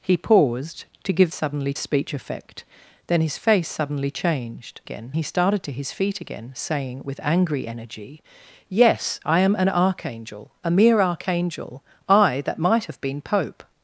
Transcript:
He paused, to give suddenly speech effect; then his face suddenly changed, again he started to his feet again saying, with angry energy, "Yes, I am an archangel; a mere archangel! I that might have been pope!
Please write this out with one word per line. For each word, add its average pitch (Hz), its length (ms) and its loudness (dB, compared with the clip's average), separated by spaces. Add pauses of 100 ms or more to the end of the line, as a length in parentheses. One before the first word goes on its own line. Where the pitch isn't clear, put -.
He 180 140 2
paused, 147 680 2 (180)
to 190 100 -2
give 165 200 4
suddenly 139 480 -4
speech - 360 -2
effect; - 500 -10 (440)
then 170 120 2
his 160 160 0
face 202 320 2
suddenly 139 420 -2
changed, 127 720 -4
again 123 300 -10
he 160 100 -2
started 185 420 0
to 143 80 -6
his 131 200 -8
feet 196 300 -4
again 120 320 -12
saying, 135 500 -6
with 135 180 -8
angry 151 460 0
energy, 117 540 -12 (480)
"Yes, 190 560 2
I 165 140 4
am 196 160 4
an 185 120 2
archangel; 117 840 -2 (120)
a 170 60 0
mere 214 320 6
archangel! 175 800 -2 (240)
I 190 380 6
that - 120 -2
might 202 280 2
have - 160 -12
been 139 180 -4
pope! 160 440 -2 (200)